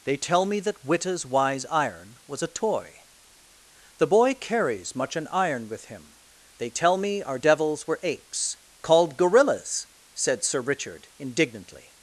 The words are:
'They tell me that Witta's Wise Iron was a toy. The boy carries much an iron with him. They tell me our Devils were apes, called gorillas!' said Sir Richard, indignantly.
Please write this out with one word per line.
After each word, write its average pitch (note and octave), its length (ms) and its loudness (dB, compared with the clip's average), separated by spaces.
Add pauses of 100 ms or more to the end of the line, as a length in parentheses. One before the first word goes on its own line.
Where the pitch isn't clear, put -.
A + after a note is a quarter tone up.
'They C#3 140 0
tell F3+ 280 2
me G#3 140 -2
that G3+ 240 -6
Witta's E3+ 420 -2
Wise C3+ 400 0
Iron A#2 600 -4
was C#3 160 -8
a E3+ 60 -2
toy. C3+ 480 -4 (1000)
The D#3+ 100 2
boy A3+ 260 6
carries C3+ 640 -2
much C3+ 200 -4
an D#3 120 -6
iron D#3 420 -2
with A2 160 -10
him. E2 280 -20 (440)
They A#2+ 120 -4
tell F3 280 2
me G3+ 240 -6
our C3+ 160 -8
Devils D3+ 520 0
were D#3+ 160 -4
apes, - 540 -6 (260)
called E3 340 4
gorillas!' F3+ 680 4 (280)
said - 300 -2
Sir C#3 160 -2
Richard, A#2 480 -6 (100)
indignantly. A#2+ 840 -4